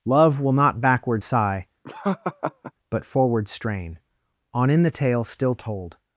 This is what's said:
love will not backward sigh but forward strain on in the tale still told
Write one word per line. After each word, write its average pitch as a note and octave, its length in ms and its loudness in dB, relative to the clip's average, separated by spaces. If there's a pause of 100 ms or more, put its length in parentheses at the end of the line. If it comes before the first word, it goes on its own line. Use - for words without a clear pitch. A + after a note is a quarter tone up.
love C#3+ 360 4
will C3+ 120 2
not C3+ 280 2
backward B2 420 2
sigh G2+ 460 -2 (1200)
but G#2+ 160 -4
forward A#2+ 440 0
strain F2+ 500 -8 (540)
on B2+ 180 0
in E3 120 4
the E3 80 2
tale A#2+ 340 -2
still B2+ 300 -2
told F#2+ 420 -10 (200)